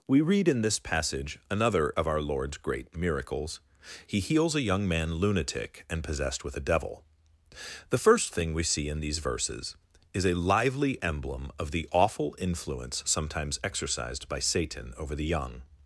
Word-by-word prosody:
We 135 +2 +7
read 195 +4 +4
in 140 -9 +5
this 110 0 +3
passage 70 -2 -2
another - - +3
of 85 - -1
our 75 -1 +1
Lord's 75 0 -3
great - - -6
miracles. 85 -1 -3 0.4
He 105 - 0
heals 155 - +3
a 150 - +3
young 100 -4 +1
man 80 -1 0
lunatic 95 -1 -1
and 80 -1 -4
possessed 75 -3 -3
with - - -7
a - - -7
devil. 80 - 0 0.8
The 125 - +3
first 220 - +6
thing 80 -2 -1
we 80 +1 -1
see 75 -2 +2
in 75 +1 -4
these 75 +1 -2
verses - - -3 0.4
is 95 -2 0
a 90 -2 +4
lively 130 +10 +2
emblem 70 -4 -4
of 75 - -5
the 80 -1 -2
awful 75 - +3
influence 75 -8 -4
sometimes 75 -2 0
exercised - - -3
by - - -4
Satan 65 0 0
over 75 - -7
the 75 +1 -3
young. 65 -7 -3
80 Hz, 170 wpm, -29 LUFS, 75-100 Hz, 0.8 s, We